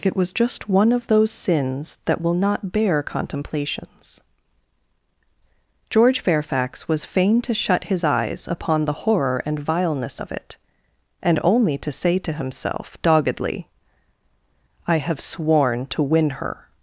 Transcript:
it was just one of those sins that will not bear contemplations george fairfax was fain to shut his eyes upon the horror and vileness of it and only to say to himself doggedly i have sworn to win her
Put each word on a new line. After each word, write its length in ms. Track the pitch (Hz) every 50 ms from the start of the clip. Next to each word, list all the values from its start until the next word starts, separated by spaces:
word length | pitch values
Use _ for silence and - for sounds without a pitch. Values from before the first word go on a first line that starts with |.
| -
it 120 | 196 -
was 180 | 196 180 180 -
just 340 | - 233 247 - - -
one 240 | 214 185 190 208 226
of 160 | 247 240 -
those 240 | - 220 214 220 220
sins 680 | - - - - 170 151 135 131 131 135 156 - - _ _
that 160 | - 156 -
will 120 | 165 170 175
not 380 | 175 196 202 202 - - 180
bear 320 | - 214 220 202 160 147 143
contemplations 1160 | - - 143 - - - 143 147 - - 151 143 - - - - _ _ _ - - - - _ _ _ _ _ _ _ _ _ _ _ _ _ _ _ _ _ _ _ _ _ _ _ _ _ _ _ _ _ _ _ _ _ _
george 320 | - 214 233 254 262 -
fairfax 680 | - 196 165 151 151 - 143 131 127 127 - - -
was 180 | - 160 156 -
fain 360 | - - 185 180 196 220 240 -
to 100 | - 226
shut 320 | - - - 185 - -
his 180 | - 202 175 175
eyes 440 | 151 131 117 117 - - - -
upon 380 | - - - - - 156 156 156
the 80 | 151 147
horror 500 | - - 220 220 175 139 131 127 127 -
and 140 | - 151 143
vileness 640 | 147 156 160 175 185 165 151 139 123 123 - -
of 120 | - -
it 260 | - - _ _ - _ _ _ _ _ _ _ _ _ _ _ _ _
and 180 | - 175 165 160
only 360 | - 185 214 247 233 175 139 139
to 120 | - -
say 280 | 143 - - 175 175 190
to 140 | - -
himself 640 | - 143 131 131 135 - - - - - - - - -
doggedly 640 | - 165 160 156 139 135 - - - - - - 165 _ _ _ _ _ _ _ _ _ _ _ _ _ _ _ _ _ _ _ _ _ _ _ _
i 120 | - - -
have 220 | 131 165 165 -
sworn 680 | - - - - 156 156 160 151 139 127 117 120 135
to 160 | - - -
win 280 | 147 135 160 160 160 147
her 380 | 135 - - - - - - _ _ _